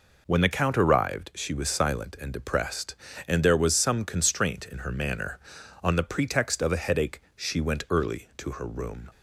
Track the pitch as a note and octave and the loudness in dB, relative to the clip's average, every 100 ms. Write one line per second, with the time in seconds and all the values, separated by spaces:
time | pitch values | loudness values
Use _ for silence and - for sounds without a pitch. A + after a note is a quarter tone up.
0 | _ _ - F2 F2+ - C3+ B2 E2+ C2+ | _ _ 2 4 4 4 2 4 6 4
1 | G1+ G1+ - - - D2 C#2+ - D2+ B1 | 2 -6 -10 -10 -6 -4 -2 0 0 0
2 | A#1+ - C#2+ C2 - C2+ - - - - | -6 -10 -10 -10 -2 -2 -2 -8 -10 -14
3 | - - - E2+ E2+ E2 E2 - - A#2 | -16 -14 0 4 6 6 4 4 2 0
4 | G#2 F2+ - - F#2 - - C2 - B1+ | -2 0 0 2 -2 -2 -10 -8 -6 -4
5 | D2 A1 G1+ - - - - - F2+ E2+ | -2 -2 -6 -8 -18 -20 -20 -4 2 2
6 | E2 - C#3 - - - E2 E2+ - E2 | 0 -2 0 0 0 0 0 0 0 0
7 | D2+ - _ - - E2+ D#2 D2+ - E2+ | 0 -4 _ -10 -4 -2 0 -2 0 0
8 | B1 A1 - - C#2+ C2+ A#1+ A#1 A#1+ A1+ | 0 -6 -12 -10 -10 -8 -8 -6 -8 -8
9 | A#1+ _ | -14 _